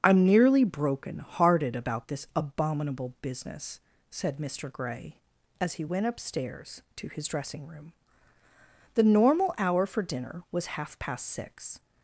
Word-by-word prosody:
"I'm 190 0 +8
nearly 250 +7 +8
broken 145 - -2
hearted 170 -7 +3
about 115 -2 -5
this 145 -1 -7
abominable 145 -4 -3
business," 130 -2 -9 0.3
said 140 - -5
Mister 145 0 -6
Grey, 120 - -9 0.4
as 180 -2 -1
he 160 - -6
went 185 +7 -2
upstairs 235 - -6
to - - -9
his 155 +1 -5
dressing 145 -1 -7
room. 160 0 -17 1.0
The 225 - +5
normal 270 - +6
hour 185 -1 +2
for 205 +3 -3
dinner 170 +1 -7
was 175 -2 -4
half 150 - -8
past - - -6
six. - - -9
155 Hz, 140 wpm, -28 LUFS, 140-190 Hz, 1.0 s, I'm